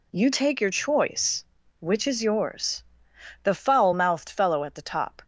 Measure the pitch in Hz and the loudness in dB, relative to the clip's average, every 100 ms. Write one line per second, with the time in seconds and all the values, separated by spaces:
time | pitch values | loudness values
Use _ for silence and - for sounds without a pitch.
0 | _ - 254 269 285 269 196 175 - 294 | _ 0 0 2 0 0 -2 -2 0 0
1 | 160 - - - - _ _ _ 165 214 | 0 -2 -4 -4 -10 _ _ _ -2 0
2 | 285 240 220 214 160 - - - - - | 0 -2 0 0 -2 -4 -6 -8 -14 -20
3 | _ - - - 196 190 - 269 196 180 | _ -20 -20 -4 -2 0 2 4 4 4
4 | 180 165 - - 190 151 143 - - 160 | 2 0 -4 0 2 2 -2 -10 -6 -4
5 | 120 - | -4 -8